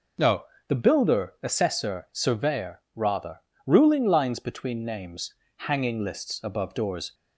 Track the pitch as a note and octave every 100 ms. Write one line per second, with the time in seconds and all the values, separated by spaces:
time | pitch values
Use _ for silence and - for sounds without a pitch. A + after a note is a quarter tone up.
0 | _ - C#3 G2 - _ _ C3+ G#3 D4+
1 | G3 A2 F#2 _ - - E3+ - A2 F#2
2 | - - - A2+ C#3 C3+ F2+ - _ -
3 | G#2+ G2 E2+ D#2+ _ _ - F3 D4+ D4
4 | A3+ E3 C3 A#2 - - C3 A#2 A2+ G#2+
5 | F2+ E2+ - _ _ _ - C#3+ B2+ A2+
6 | G2+ E2+ - - G#2+ G2+ F#2 - G#2 F2+
7 | - _ _